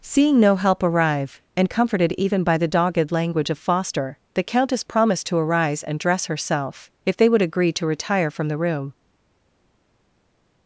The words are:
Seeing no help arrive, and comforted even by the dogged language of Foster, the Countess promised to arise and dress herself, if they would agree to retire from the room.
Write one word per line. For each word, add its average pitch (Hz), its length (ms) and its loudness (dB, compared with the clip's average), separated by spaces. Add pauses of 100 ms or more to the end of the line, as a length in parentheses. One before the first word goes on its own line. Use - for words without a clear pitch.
Seeing 285 360 4
no 202 160 6
help 185 260 0
arrive, 160 600 0 (120)
and 185 140 2
comforted 196 480 0
even 190 260 0
by 165 140 2
the 165 120 0
dogged 170 440 0
language 165 380 -2
of 151 80 -2
Foster, 165 600 -4 (140)
the 185 100 -2
Countess 254 400 -2
promised 220 460 0
to 180 100 -2
arise 160 460 0
and 151 160 -6
dress 175 280 -2
herself, 147 600 -6 (160)
if 190 120 -2
they 226 120 4
would 226 140 4
agree 175 300 0
to 165 140 -4
retire 160 440 -2
from 151 160 -6
the 147 120 -4
room. 151 360 -4 (1700)